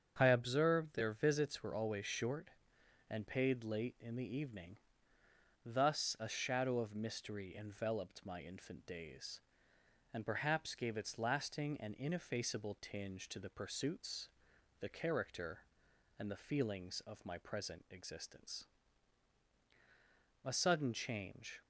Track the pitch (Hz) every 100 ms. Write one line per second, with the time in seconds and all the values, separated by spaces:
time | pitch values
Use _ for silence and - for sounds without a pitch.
0 | _ - 131 123 120 135 165 165 156 120
1 | 110 110 147 147 147 - 107 104 110 104
2 | 101 - 117 147 - - _ _ - -
3 | _ 110 104 131 131 127 110 107 120 -
4 | 117 117 113 127 147 104 87 110 _ _
5 | _ _ - - _ _ 120 120 147 156
6 | - - 110 - - 127 131 123 107 104
7 | 110 - - 104 95 95 107 98 110 110
8 | 92 - 95 87 76 92 - 85 - 87
9 | 78 67 - - _ _ _ _ _ _
10 | _ 117 110 107 147 160 - - 117 110
11 | - - 113 139 - - 147 151 107 -
12 | 143 175 - 120 117 113 104 101 - 104
13 | 98 95 - 107 98 - 101 - 135 185
14 | - - - _ - - _ _ - -
15 | 165 143 101 - 85 - - _ - _
16 | _ - 104 98 - 147 113 98 90 -
17 | - 107 95 87 - 104 - 85 - 92
18 | - 82 - 76 - - - _ _ _
19 | _ _ _ _ _ _ _ - - -
20 | - _ _ _ 131 - 185 165 135 110
21 | - 110 92 - - -